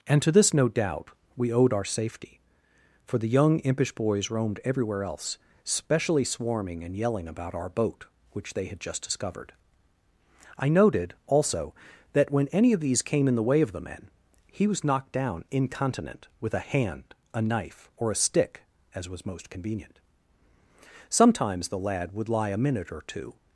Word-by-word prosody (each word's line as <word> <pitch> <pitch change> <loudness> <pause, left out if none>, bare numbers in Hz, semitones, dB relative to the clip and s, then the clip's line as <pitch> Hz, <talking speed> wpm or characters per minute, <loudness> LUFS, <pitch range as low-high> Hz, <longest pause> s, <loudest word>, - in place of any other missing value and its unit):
And 145 +1 +5
to 160 - +3
this 210 +2 +8
no 135 -5 +5
doubt 100 - -3 0.3
we 120 -1 -1
owed 125 0 +5
our 100 -1 -1
safety, 110 +3 -5 0.7
for - - -1
the 110 -1 -3
young 150 +6 +5
impish 130 -1 0
boys 105 -3 -1
roamed 110 -2 -3
everywhere 120 -6 -1
else, 90 -3 -6 0.3
specially 155 -1 +1
swarming 110 -9 -4
and 90 +2 -10
yelling 110 -5 -3
about 85 +3 -10
our 85 0 -7
boat, 110 +3 -3 0.2
which - - -9
they - - -4
had - - -12
just - - -6
discovered. - - -6 1.0
I 135 - 0
noted, 165 - +5
also, 145 +1 +1 0.4
that 145 0 +4
when 140 0 +2
any 225 - +5
of 210 - +1
these 130 -5 +3
came 145 -2 +1
in 125 - +3
the 115 - +1
way 135 +7 +4
of 155 - +2
the - - -9
men, - - -14 0.4
he 200 - +1
was 195 -6 -1
knocked 135 -2 0
down 130 -10 -4
incontinent 135 -1 -3
with - - -5
a - - 0
hand, - - -3 0.2
a 115 - -3
knife, 110 0 -4
or - - -2
a - - -5
stick, - - +2 0.3
as 90 -2 -9
was 90 -1 -12
most 95 -5 -10
convenient. 105 +3 -9 1.1
Sometimes 105 - +5
the 100 - -5
lad 95 -2 -4
would 110 +3 -6
lie 110 -2 0
a 100 - -3
minute 125 - -1
or - - -11
two - - -11
115 Hz, 180 wpm, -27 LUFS, 100-140 Hz, 1.1 s, this